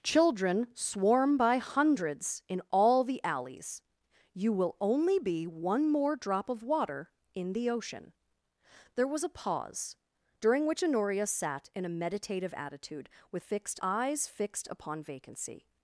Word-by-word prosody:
'Children 230 - +4
swarm 245 +7 +4
by 240 0 +5
hundreds 260 - +1
in 185 -1 -4
all 230 +7 +7
the 260 -1 -4
alleys; 130 0 -5 0.5
you 205 +4 0
will 185 -5 0
only 305 - +3
be 165 - -2
one 180 - 0
more 295 0 +2
drop 200 -4 -2
of 240 -3 -4
water 310 +6 -1 0.2
in 185 0 -4
the 235 +3 0
ocean.'" 235 -2 -6 0.8
There 250 +1 +3
was 310 +4 -2
a 355 - -1
pause, - - -5 0.4
during 245 +7 +4
which 320 +4 0
Honoria 210 - +1
sat 140 -8 -2
in 190 -2 -4
a - - -5
meditative 185 +2 -4
attitude, 145 0 -10 0.2
with 180 -3 -7
fixed 205 +2 -5
eyes 245 +10 +1
fixed 205 -1 -5
upon 155 0 -8
vacancy. 140 -3 -10
210 Hz, 145 wpm, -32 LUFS, 180-260 Hz, 0.8 s, all